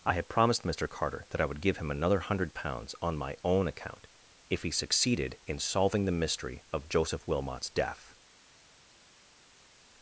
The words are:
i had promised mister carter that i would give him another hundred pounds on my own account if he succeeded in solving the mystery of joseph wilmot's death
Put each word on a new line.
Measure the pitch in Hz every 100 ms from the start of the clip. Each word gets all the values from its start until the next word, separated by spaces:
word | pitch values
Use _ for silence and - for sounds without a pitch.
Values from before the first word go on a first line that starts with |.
i | 92
had | 87 -
promised | - 117 117
mister | 87 80 -
carter | - 73 - -
that | -
i |
would | 76 73
give | 90 -
him | 78
another | 71 85 98
hundred | - 98 85
pounds | - - 62 57 -
on | 85 78
my | 67 -
own | 90 95 87
account | - - - - - - - -
if | 92
he | 87
succeeded | - 73 - 127 113 65 - -
in | 76
solving | - 98 95 104 98
the | 85
mystery | 80 - 64 64 -
of | 80 73
joseph | 82 80 78 -
wilmot's | 73 67 65 -
death | - 65 - - - - - - - - - - - - - - - - - - - - -